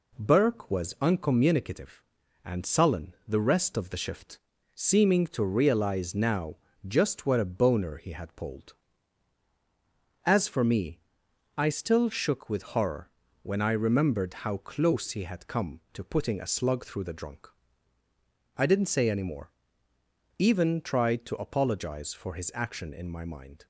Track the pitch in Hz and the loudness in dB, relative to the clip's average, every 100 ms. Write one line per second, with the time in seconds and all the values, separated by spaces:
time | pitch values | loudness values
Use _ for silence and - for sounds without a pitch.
0 | _ - 107 165 220 226 - 95 85 - | _ -10 4 6 6 0 -2 -2 -2 0
1 | 143 180 - 123 143 156 - - - - | 2 2 4 4 4 2 -2 -10 -12 -18
2 | _ _ _ _ 92 90 - - 165 92 | _ _ _ _ -8 -6 -2 2 2 2
3 | 76 - - 107 107 180 - - 90 90 | -6 -16 -2 0 2 2 0 -6 -6 -8
4 | - 90 - - _ _ _ - - 202 | -8 -10 -14 -20 _ _ _ -8 2 4
5 | 202 180 170 - 98 101 143 113 101 95 | 6 4 2 0 0 4 4 4 0 -2
6 | 87 98 113 101 80 - _ _ 92 120 | -2 0 0 0 -4 -12 _ _ 0 2
7 | 208 - 139 123 92 90 123 117 85 73 | 2 -2 0 0 0 2 4 4 0 -6
8 | - 80 85 - 78 65 - _ _ _ | -10 -10 -12 -8 -10 -10 -18 _ _ _
9 | _ _ _ _ _ _ _ _ _ _ | _ _ _ _ _ _ _ _ _ _
10 | _ _ - 202 - - 117 117 80 - | _ _ 2 2 2 0 2 2 -2 -10
11 | _ _ _ _ _ - 151 - - 226 | _ _ _ _ _ -2 -2 -2 2 2
12 | 240 - - 135 - 101 - 123 98 73 | 2 -2 -2 -2 -2 -6 -2 0 0 -4
13 | 85 _ _ _ 92 101 107 110 113 123 | -12 _ _ _ -6 -2 0 2 2 4
14 | 156 104 92 - 110 98 - - 165 139 | 2 0 -2 -4 -6 -6 -6 0 0 0
15 | - 104 85 90 - 120 87 73 _ - | -4 -8 -8 -10 -6 -4 -4 -8 _ -14
16 | - 156 - 98 - - 123 127 - 107 | -4 -2 -2 -4 -4 -2 0 -2 -4 -8
17 | 87 78 73 69 - _ _ _ _ _ | -6 -8 -12 -14 -20 _ _ _ _ _
18 | _ _ _ _ _ - 139 196 196 - | _ _ _ _ _ -2 2 2 2 0
19 | 117 101 95 71 - _ _ _ _ _ | 0 0 -4 -8 -14 _ _ _ _ _
20 | _ _ _ - 202 196 165 165 - 131 | _ _ _ 0 2 4 2 0 0 0
21 | 117 120 - - 104 143 135 98 80 76 | 2 0 -4 -8 -4 0 0 0 -4 -8
22 | 76 - 95 85 87 120 117 - 82 - | -10 -8 -8 -6 -8 -6 -8 -8 -10 -8
23 | 87 82 85 73 67 71 | -8 -8 -8 -10 -14 -20